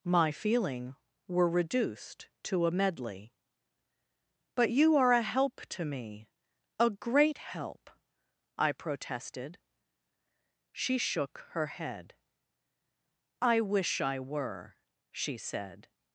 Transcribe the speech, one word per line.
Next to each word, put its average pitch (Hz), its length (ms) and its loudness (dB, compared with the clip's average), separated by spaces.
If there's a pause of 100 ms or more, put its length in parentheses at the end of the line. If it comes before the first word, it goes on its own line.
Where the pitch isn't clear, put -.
My 170 280 4
feeling 143 640 -2 (320)
were 180 200 4
reduced 170 800 -2 (140)
to 175 220 0
a 170 60 2
medley. 131 640 -2 (1200)
"But 240 160 2
you 302 240 6
are 254 180 6
a 240 80 4
help 247 480 0
to - 160 -4
me 113 420 -6 (520)
a 233 100 4
great 277 480 2
help," - 520 -8 (680)
I 156 140 2
protested. 139 880 -8 (1120)
She - 260 -2
shook - 540 -4
her 156 160 -2
head. 110 480 -8 (1300)
"I 233 200 4
wish 196 400 0
I 135 180 0
were," 127 560 -6 (360)
she - 260 -6
said. 101 500 -8 (280)